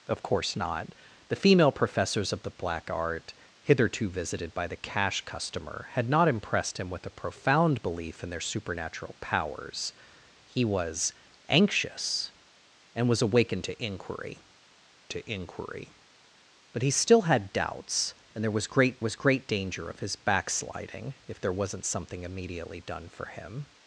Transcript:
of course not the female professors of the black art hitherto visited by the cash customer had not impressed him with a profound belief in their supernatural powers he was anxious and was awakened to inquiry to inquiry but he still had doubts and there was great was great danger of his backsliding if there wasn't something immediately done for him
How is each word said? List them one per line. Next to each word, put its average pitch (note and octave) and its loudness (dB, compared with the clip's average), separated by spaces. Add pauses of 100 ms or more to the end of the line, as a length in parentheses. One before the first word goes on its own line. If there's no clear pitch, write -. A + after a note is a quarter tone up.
of - -4
course - 0
not E2+ -4 (340)
the C3+ -2
female F3 8
professors G#2+ 0
of G2 -6
the F#2+ -6
black E2+ -4
art E2 -4 (280)
hitherto A#2 4
visited F2 -4
by F2+ -2
the E2 -8
cash - -2
customer - -8
had A#2 0
not D#3+ 6
impressed G#2+ 0
him F#2 -6
with F#2 -8
a - -6
profound C#3+ 2
belief E2+ -4
in F2 -6
their E2+ -6
supernatural - -6
powers - -4 (500)
he B2+ 0
was E2+ -2 (340)
anxious - 2 (640)
and A#2+ 2
was A#2+ 4
awakened A2 4
to - -6
inquiry - -8 (720)
to - -6
inquiry - -10 (800)
but A#2 -2
he C3+ 2
still A3+ 6
had B2+ 4
doubts - -2 (200)
and A2 -4
there A2 2
was G#2 0
great B2+ 4
was A2 -2
great C3+ 2
danger F#2+ -2
of - -10
his G#2 -6
backsliding F#2+ -2 (140)
if A2 -10
there G2 0
wasn't F#2+ -4
something F2+ -6
immediately F2 -8
done E2 -10
for - -10
him G#2 -10 (200)